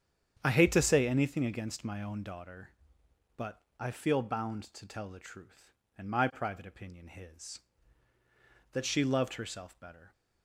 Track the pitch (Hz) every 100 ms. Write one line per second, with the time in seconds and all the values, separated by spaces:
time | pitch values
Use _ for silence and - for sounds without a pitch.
0 | _ _ _ _ 139 123 170 175 - 151
1 | 123 131 143 156 120 110 110 - 110 101
2 | 104 104 101 87 87 90 - _ - _
3 | _ _ _ - 110 - _ - 123 -
4 | 151 143 113 113 113 107 - - 98 113
5 | 101 92 - 95 87 - _ _ _ -
6 | 98 113 127 - 110 92 95 - 92 87
7 | 85 92 87 82 - - _ _ _ _
8 | _ _ _ _ _ - _ 131 131 151
9 | 135 131 123 - 110 - 90 - 87 82
10 | 85 _ _ _